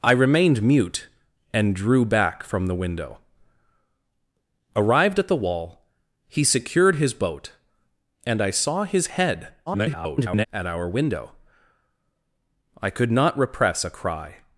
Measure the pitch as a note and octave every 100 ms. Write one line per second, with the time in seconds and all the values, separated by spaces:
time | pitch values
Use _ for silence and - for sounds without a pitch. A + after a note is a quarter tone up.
0 | A#2 B2 C3 D#3 F3+ B2 A2+ C#3+ F2 -
1 | - _ _ _ _ A2 G#2 F#2 G#2 C3
2 | A2+ A2 F2+ - - G2+ F#2 F2+ F2+ E2
3 | C#2 - _ _ _ _ _ _ _ _
4 | _ _ _ _ _ _ _ A2+ G#2 C3+
5 | G3 G3 F#3 E3+ F#2 F2 E2 - _ _
6 | _ _ _ - C#3+ B2+ - E3+ F#3 D3+
7 | C#3+ - F2+ C#2+ - _ _ _ _ _
8 | _ _ - A2 G2+ - - F3 G3+ F#3+
9 | E3 - F3+ E2 - _ - G3+ - C#3+
10 | D#2+ C#3+ A2+ G#2 A2 G2+ F2+ E2+ F2 A2
11 | D#3 E2+ A1+ - _ _ _ _ _ _
12 | _ _ _ _ _ _ _ _ G2+ -
13 | A#2+ A#2+ D#3 C#3+ B2+ - G#2 - F2 -
14 | F#2 D#2+ D#2 - _